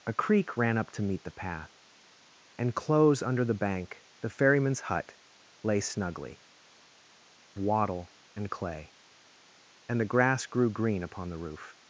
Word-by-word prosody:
A 115 - -1
creek 200 - +2
ran 115 -1 +3
up 110 - -2
to - - -7
meet 100 -2 -2
the - - -10
path, 85 -4 -9 0.9
and 120 0 -1
close 155 -1 +5
under 125 0 +1
the 115 - +1
bank 100 -3 -4 0.2
the 115 - -4
ferryman's 135 +2 +4
hut - - -4 0.5
lay 105 -1 +2
snugly. 95 -3 -5 1.2
Wattle 100 -3 0 0.3
and 100 -1 -6
clay, 80 -7 -8 0.9
and 120 -1 0
the 115 - +2
grass 125 +4 +4
grew 125 -2 +2
green 105 -3 -1
upon 90 0 -9
the 85 - -8
roof. 80 -2 -12
110 Hz, 145 wpm, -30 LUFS, 95-125 Hz, 1.2 s, close